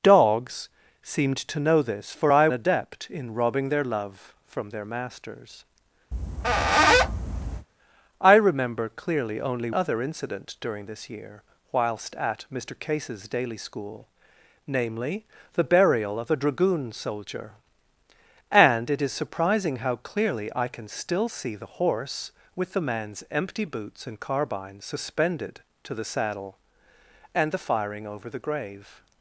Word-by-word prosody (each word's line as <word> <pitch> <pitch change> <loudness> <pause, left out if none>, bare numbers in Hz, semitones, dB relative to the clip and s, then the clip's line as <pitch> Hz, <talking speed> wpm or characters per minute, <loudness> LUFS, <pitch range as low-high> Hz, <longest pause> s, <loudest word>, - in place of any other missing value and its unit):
Dogs 125 - +6 0.3
seemed 135 -2 0
to 155 - -4
know 155 +1 +5
this, 100 -6 -6
for 150 -2 +3
I 150 +2 +8
adept 120 -4 -1
in 115 -4 -9
robbing 120 +4 0
their 145 -1 +2
love 100 -5 -6 0.2
from 105 - -7
their 105 -2 -8
masters. 120 +3 -10 2.6
I 190 +1 +11
remember 130 - +3
clearly 125 -11 -3
only 125 -3 -3
other 175 -11 0
incident 150 +5 -7
during 105 -1 -6
this 110 0 -12
year 105 -2 -14 0.3
whilst 115 -4 -1
at - - -3
Mister - - -8
Case's 120 -9 -6
daily 120 -1 -4
school, 105 +1 -11 0.6
namely, 130 - -3 0.3
the 170 - +2
burial 115 - +4
of 115 - -9
a 155 - +4
dragoon 145 - +1
soldier; 105 -1 -8 1.0
and 115 +2 +8
it 145 - 0
is 140 -2 -1
surprising 170 - 0
how 125 0 -2
clearly 125 - -2
I 125 0 0
can 115 -3 -13
still 185 - -2
see 125 - -7
the - - -16
horse - - -2 0.2
with 185 0 -4
the 195 - 0
man's 110 - -5
empty 185 +8 -2
boots 115 - -10
and 110 -4 -11
carbine 100 -9 -4
suspended 155 - -3 0.2
to - - -7
the 110 - -6
saddle, 100 -2 -4 0.8
and 155 0 +1
the 190 - -3
firing 105 0 -3
over 105 +3 -11
the - - -9
grave. 100 -10 -8
125 Hz, 135 wpm, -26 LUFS, 110-150 Hz, 2.6 s, I